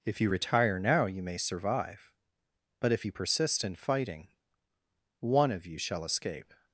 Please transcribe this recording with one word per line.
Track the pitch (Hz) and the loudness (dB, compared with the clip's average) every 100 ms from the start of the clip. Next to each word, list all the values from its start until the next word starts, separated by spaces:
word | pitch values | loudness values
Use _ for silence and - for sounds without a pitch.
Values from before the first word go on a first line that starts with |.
If | - - | -4 2
you | 107 | 2
retire | 92 - 117 117 92 | 2 2 4 4 2
now, | 101 160 104 | 2 4 2
you | 95 | -2
may | 90 87 | -6 -4
survive, | - 90 98 123 - - - _ _ _ _ _ _ _ | -4 -2 -2 -2 -4 -10 -20 _ _ _ _ _ _ _
but | 120 | 2
if | 117 | 2
you | 107 | 0
persist | - 92 - 156 - | -4 -2 0 0 -2
in | 104 | -4
fighting, | 87 - 135 120 78 92 _ _ _ _ _ _ _ _ _ | -4 -2 0 -2 -8 -14 _ _ _ _ _ _ _ _ _
one | 117 135 143 | 2 4 4
of | 95 92 | 0 -6
you | 78 | -8
shall | - 90 | -6 -4
escape.' | 80 - 104 76 - - _ | -4 -4 -4 -8 -14 -20 _